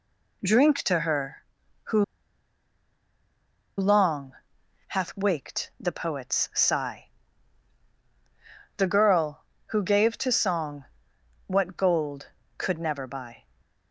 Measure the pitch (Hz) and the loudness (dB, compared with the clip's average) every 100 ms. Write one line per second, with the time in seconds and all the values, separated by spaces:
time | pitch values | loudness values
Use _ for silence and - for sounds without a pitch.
0 | _ _ _ _ 180 220 302 285 - 175 | _ _ _ _ 2 4 4 2 0 0
1 | 156 147 139 147 _ _ _ _ - 214 | 0 -2 -4 -12 _ _ _ _ -2 0
2 | 202 _ _ _ _ _ _ _ _ _ | 0 _ _ _ _ _ _ _ _ _
3 | _ _ _ _ _ _ _ - 190 208 | _ _ _ _ _ _ _ -2 2 4
4 | 185 147 135 - _ _ _ _ _ 190 | 4 0 -8 -18 _ _ _ _ _ -4
5 | 180 - 202 156 - - - _ 180 - | -4 -2 0 0 -4 -10 -10 _ -6 -4
6 | 165 143 123 - - - - 151 131 107 | -6 -6 -6 -6 -4 -2 0 0 -4 -10
7 | _ _ _ _ _ _ _ _ _ _ | _ _ _ _ _ _ _ _ _ _
8 | _ _ _ _ - - - - 190 202 | _ _ _ _ -20 -20 -20 -2 0 4
9 | 214 180 156 147 _ _ _ 214 190 202 | 4 4 0 -6 _ _ _ -4 2 2
10 | 220 220 262 - 202 170 151 147 - _ | 2 0 -4 -2 0 -2 -4 -8 -14 _
11 | _ _ _ _ - 190 180 - 190 170 | _ _ _ _ 0 0 0 0 2 2
12 | 147 143 - _ _ _ - 160 165 143 | -2 -8 -14 _ _ _ -6 -4 -4 -4
13 | 131 135 120 113 _ _ _ _ _ | -6 -10 -10 -18 _ _ _ _ _